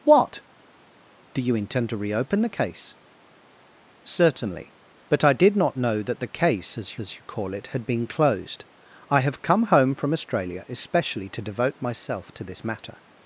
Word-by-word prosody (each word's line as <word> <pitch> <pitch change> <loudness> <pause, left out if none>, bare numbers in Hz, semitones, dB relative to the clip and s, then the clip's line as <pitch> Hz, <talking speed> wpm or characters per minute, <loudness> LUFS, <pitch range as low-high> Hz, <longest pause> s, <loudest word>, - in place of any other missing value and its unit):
"What! 300 0 +6 0.9
Do 135 - -2
you 125 -1 +1
intend 115 +3 -2
to 115 - -4
reopen 110 - -1
the 235 - +1
case?" 200 - -3 1.1
"Certainly; 130 - +1 0.3
but - - +3
I 145 -2 +8
did 195 +9 +5
not 185 -8 +2
know 115 -4 0
that 105 - -5
the - - -5
case - - +1
as - - -3
as - - -5
you - - -21
call 95 -2 -7
it 100 - -8
had 125 -5 -6
been 120 -1 -1
closed. 120 - 0 0.4
I 140 0 +6
have 145 0 -2
come 185 +7 +4
home 140 - +5
from 145 +2 -3
Australia 95 - -1
especially 120 - 0
to 115 - -7
devote 120 +7 -2
myself 120 -2 -2
to - - -8
this - - -6
matter. - - -7
125 Hz, 170 wpm, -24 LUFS, 105-155 Hz, 1.1 s, I